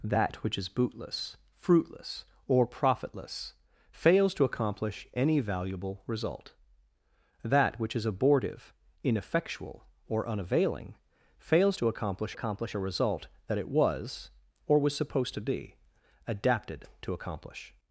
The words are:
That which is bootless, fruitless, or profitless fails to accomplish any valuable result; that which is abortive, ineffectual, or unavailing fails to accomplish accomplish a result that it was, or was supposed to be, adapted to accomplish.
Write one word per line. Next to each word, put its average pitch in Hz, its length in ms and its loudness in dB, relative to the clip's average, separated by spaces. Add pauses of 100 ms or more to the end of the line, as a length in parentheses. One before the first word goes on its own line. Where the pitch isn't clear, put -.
That 107 400 0
which 107 140 -2
is 92 120 -6
bootless, - 680 -4 (160)
fruitless, - 720 2 (220)
or 127 180 6
profitless - 880 -2 (380)
fails 190 440 4
to - 80 4
accomplish 107 720 -2
any 151 260 2
valuable 95 680 -4
result; 107 460 -6 (880)
that 117 360 2
which 113 160 -2
is 113 100 -2
abortive, 117 680 0 (300)
ineffectual, - 800 -2 (240)
or 110 200 -2
unavailing 104 680 -2 (420)
fails 185 400 2
to 117 140 2
accomplish 107 460 -2
accomplish 107 420 -6
a 104 60 -2
result 95 480 -2 (200)
that 107 100 0
it 101 120 -4
was, 117 600 0 (340)
or 147 140 6
was 143 160 2
supposed 139 380 -2
to - 80 -6
be, 104 360 -6 (500)
adapted 110 600 -2 (140)
to - 120 -4
accomplish. - 600 -10 (180)